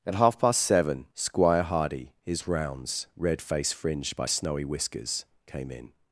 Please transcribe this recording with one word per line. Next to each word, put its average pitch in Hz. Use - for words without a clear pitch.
At 95
half 117
past 120
seven 76
Squire 85
Hardy, 78
his 87
rounds, 71
red 82
face 73
fringed 76
by 62
snowy 73
whiskers, -
came 65
in. 62